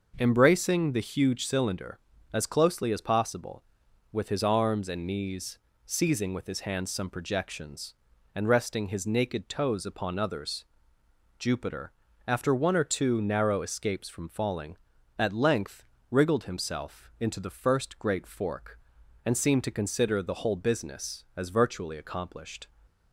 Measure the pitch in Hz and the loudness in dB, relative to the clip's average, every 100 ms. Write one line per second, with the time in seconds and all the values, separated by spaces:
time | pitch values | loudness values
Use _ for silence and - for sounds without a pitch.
0 | _ - 123 117 135 180 - 175 160 120 | _ 0 4 8 8 8 2 2 2 0
1 | - - 135 127 - 135 120 90 64 - | -2 2 2 2 0 0 0 -2 -8 -14
2 | _ - - 110 - 151 170 175 120 101 | _ -20 -6 -4 0 4 4 4 -2 -2
3 | - 113 110 92 - - _ _ _ _ | 2 2 2 -6 -12 -16 _ _ _ _
4 | _ 110 101 98 104 110 113 107 92 87 | _ -4 -2 0 2 4 2 0 -2 -6
5 | 87 98 98 92 - - _ _ - - | -4 -4 -4 -6 -10 -14 _ _ -8 0
6 | 175 127 95 92 - 95 104 95 92 - | 2 2 0 -4 -6 -6 -4 -4 -4 -4
7 | 95 92 85 95 - - 76 71 - _ | -6 -6 -2 -2 -2 -12 -12 -12 -14 _
8 | _ _ _ 98 107 120 - 113 101 101 | _ _ _ -2 4 4 4 -4 -2 -4
9 | 104 113 123 113 - - 143 104 95 - | 0 0 2 -2 -4 -2 -2 -2 -6 -6
10 | 92 92 104 82 73 - - _ _ _ | -4 -2 -4 -4 -8 -10 -12 _ _ _
11 | _ _ _ _ 120 123 101 69 73 _ | _ _ _ _ 0 0 -2 -8 -12 _
12 | _ _ - 123 - 127 165 185 147 - | _ _ -2 0 2 2 4 2 0 0
13 | 131 117 104 104 107 98 80 - 107 95 | 2 2 2 2 4 2 -2 -4 -4 -4
14 | - - 85 - 107 87 76 82 _ _ | -8 -12 -10 -4 -4 -4 -8 -14 _ _
15 | _ - 107 107 147 131 98 - - _ | _ -2 -2 2 2 2 -2 -12 -20 _
16 | _ 127 151 143 - 90 - 80 73 - | _ 4 4 2 -2 -6 -4 -6 -6 -14
17 | - - 113 104 95 - 127 131 - - | -20 -4 -4 -4 -8 -2 2 2 -2 -4
18 | 110 92 - - 92 65 - - - - | -2 -2 -4 -6 -6 -6 -12 -20 -20 -20
19 | - - 113 120 143 135 120 - 101 - | -20 -6 -2 0 2 2 0 -4 -4 0
20 | 117 101 90 90 117 95 117 117 76 67 | 0 0 -2 -2 -2 0 0 -2 -6 -10
21 | - - _ - 90 101 120 - 82 78 | -10 -12 _ -10 -2 2 2 0 -8 -10
22 | - 92 87 82 78 - - _ - _ | -8 -6 -6 -12 -14 -16 -18 _ -20 _
23 | _ | _